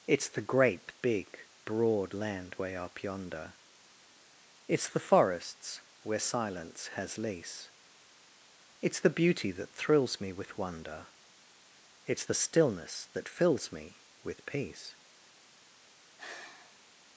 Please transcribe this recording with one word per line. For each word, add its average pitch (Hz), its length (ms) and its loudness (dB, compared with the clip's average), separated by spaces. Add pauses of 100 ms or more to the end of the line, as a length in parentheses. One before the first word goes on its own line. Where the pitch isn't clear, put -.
It's - 220 4
the - 120 -4
great, 113 520 4 (100)
big, 107 340 0 (260)
broad 110 520 2
land 98 400 -6
'way 95 200 -4
up 90 280 -8
yonder, 92 500 -8 (1120)
It's - 220 0
the - 180 -2
forests - 720 4 (200)
where 107 160 -2
silence 101 720 -4 (100)
has 95 220 -6
lease; 104 500 -8 (1120)
It's - 180 0
the 170 140 4
beauty 165 400 2
that 90 240 -8
thrills 143 460 4
me 98 100 -4
with 92 260 -10
wonder, 80 500 -6 (1000)
It's - 180 -2
the - 120 -2
stillness 110 800 2
that 92 120 -6
fills 165 460 2
me 78 300 -14 (200)
with - 220 -10
peace. - 520 -8 (2250)